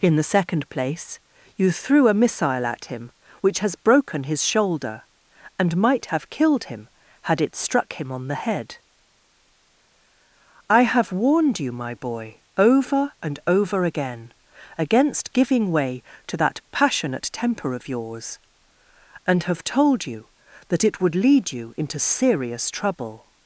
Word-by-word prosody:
In 175 Hz, -5 st, +4 dB
the 155 Hz, 0 st, +2 dB
second 180 Hz, -7 st, +1 dB
place, 135 Hz, +5 st, -5 dB, 0.4 s
you 190 Hz, -1 st, +3 dB
threw 270 Hz, +9 st, +4 dB
a 215 Hz, -, +5 dB
missile 170 Hz, -, +2 dB
at 120 Hz, 0 st, -5 dB
him, 120 Hz, -1 st, -11 dB, 0.3 s
which 195 Hz, -1 st, +2 dB
has 205 Hz, -3 st, -2 dB
broken 230 Hz, -, +3 dB
his 150 Hz, 0 st, -1 dB
shoulder, 170 Hz, -, -1 dB, 0.6 s
and 175 Hz, -2 st, +1 dB
might 235 Hz, +6 st, +2 dB
have 160 Hz, -1 st, -4 dB
killed 300 Hz, -5 st, +2 dB
him 110 Hz, -4 st, -14 dB, 0.3 s
had -, -, 0 dB
it -, -, -2 dB
struck -, -, 0 dB
him 130 Hz, -, -9 dB
on 130 Hz, 0 st, -8 dB
the 145 Hz, -, -5 dB
head. 230 Hz, -, -5 dB, 1.9 s
I 225 Hz, +4 st, +7 dB
have 240 Hz, -2 st, +2 dB
warned 270 Hz, -, +2 dB
you, 135 Hz, -5 st, -4 dB
my 120 Hz, 0 st, -8 dB
boy, 115 Hz, -3 st, -10 dB, 0.2 s
over 270 Hz, +6 st, +4 dB
and 145 Hz, -3 st, -6 dB
over 190 Hz, +1 st, +2 dB
again 125 Hz, -8 st, -5 dB, 0.4 s
against 235 Hz, -, +1 dB
giving 250 Hz, -6 st, +2 dB
way 130 Hz, -5 st, -1 dB, 0.2 s
to -, -, -6 dB
that -, -, 0 dB
passionate 165 Hz, -, 0 dB
temper 230 Hz, -, -3 dB
of 125 Hz, -, -9 dB
yours, 115 Hz, -3 st, -8 dB, 0.9 s
and 180 Hz, -1 st, +2 dB
have 175 Hz, -1 st, -3 dB
told 275 Hz, +3 st, +2 dB
you 115 Hz, -4 st, -11 dB, 0.4 s
that 170 Hz, +1 st, 0 dB
it 215 Hz, -3 st, +1 dB
would 180 Hz, -2 st, +1 dB
lead 265 Hz, +8 st, +4 dB
you 115 Hz, -3 st, -10 dB
into 150 Hz, -1 st, -5 dB
serious 135 Hz, -, +2 dB
trouble." 125 Hz, -, -6 dB
175 Hz, 150 wpm, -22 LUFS, -, 1.9 s, I